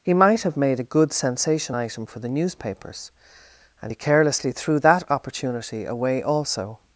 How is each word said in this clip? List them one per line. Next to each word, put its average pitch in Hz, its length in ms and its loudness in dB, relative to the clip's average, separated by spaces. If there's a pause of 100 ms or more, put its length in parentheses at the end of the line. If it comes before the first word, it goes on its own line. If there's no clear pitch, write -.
He 180 120 0
might 196 280 6
have 160 160 -2
made 135 220 2
a 127 40 -4
good 151 300 4
sensation 135 640 -2
item 117 320 -6
for 110 160 -14
the 120 80 -8
newspapers, 135 840 -6 (680)
and - 100 -10
he - 60 -6
carelessly 147 560 2
threw 151 300 -2
that 165 300 4
opportunity 120 720 -4
away 123 360 -2
also. 120 580 -4 (160)